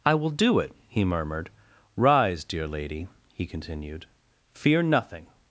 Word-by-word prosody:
"I 150 +1 +5
will 155 +1 0
do 220 +10 +4
it," - - -1
he 105 -3 0
murmured. 80 -1 -3 0.4
"Rise 120 - +4
dear 80 -3 -5
lady," 75 +2 -8 0.3
he - - -5
continued. 80 -1 -11 0.4
"Fear 155 +4 +3
nothing. 155 -3 0
90 Hz, 140 wpm, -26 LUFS, -, 0.4 s, I